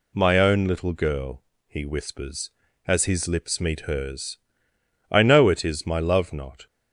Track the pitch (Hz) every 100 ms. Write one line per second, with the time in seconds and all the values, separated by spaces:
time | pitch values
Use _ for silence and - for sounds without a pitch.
0 | _ 98 92 92 98 101 95 90 92 85
1 | 78 71 65 64 _ _ _ 78 71 73
2 | - - 69 - - _ _ _ - 92
3 | - 90 87 85 - - 85 78 - 71
4 | 67 67 - - _ _ _ _ _ _
5 | _ 104 113 147 113 82 85 78 - 82
6 | 82 92 87 76 67 - - _ _